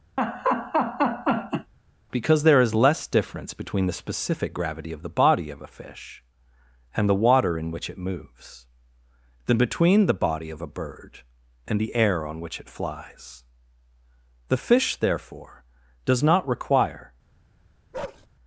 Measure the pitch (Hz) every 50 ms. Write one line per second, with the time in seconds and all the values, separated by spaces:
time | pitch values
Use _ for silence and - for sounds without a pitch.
0 | _ _ _ - 226 - - - - 523 - 247 - - - 311 254 - - -
1 | 226 240 240 - - 302 - - - - - - - _ _ _ _ _ _ _
2 | _ _ - 123 - - 160 151 143 160 147 131 127 113 110 110 120 139 160 -
3 | - - - 110 98 - - - 78 - - - - - - 98 95 90 90 -
4 | - - 101 - - - 165 - - 85 85 - 87 80 78 78 78 82 80 76
5 | 85 87 - - 131 151 156 101 80 76 71 71 - - - - - - - -
6 | - - - - _ _ _ _ _ _ _ _ _ _ _ _ _ _ _ -
7 | 104 101 98 98 107 120 127 131 107 90 82 82 80 82 82 80 - - - -
8 | 90 92 92 80 - - _ _ - - - - _ _ _ _ _ _ _ _
9 | _ _ _ _ _ _ _ _ _ - 120 113 120 - - - 165 175 190 214
10 | 202 151 104 87 101 82 80 78 80 78 78 78 85 73 - - 80 71 69 -
11 | - - - - _ _ _ _ _ _ _ _ _ - 110 101 110 110 - 120
12 | 113 104 92 82 78 76 80 80 82 82 - - - - - - 92 78 76 73
13 | - - - - - - - - _ _ _ _ _ _ _ _ _ _ _ _
14 | _ _ _ _ _ _ _ _ _ _ 135 - - - 240 254 - - - -
15 | 113 98 87 80 - - - 76 71 - - - _ _ _ _ _ _ _ _
16 | _ - 131 123 143 151 165 185 - 135 123 - - - 139 131 113 82 76 -
17 | - - _ _ _ _ _ _ _ _ _ _ _ _ _ _ _ _ - 508
18 | - - - - _ _ _ _ _